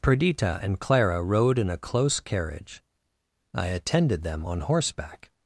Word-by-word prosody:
Perdita 135 - +2
and 95 -1 -3
Clara 105 -10 +3
rode 110 +7 +3
in 100 -6 0
a 90 - -4
close 135 +9 0
carriage; 85 -7 -7 0.7
I 90 - -3
attended 90 - 0
them 80 -1 -6
on 85 0 -5
horseback. 160 0 -2
100 Hz, 145 wpm, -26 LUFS, 85-135 Hz, 0.7 s, Clara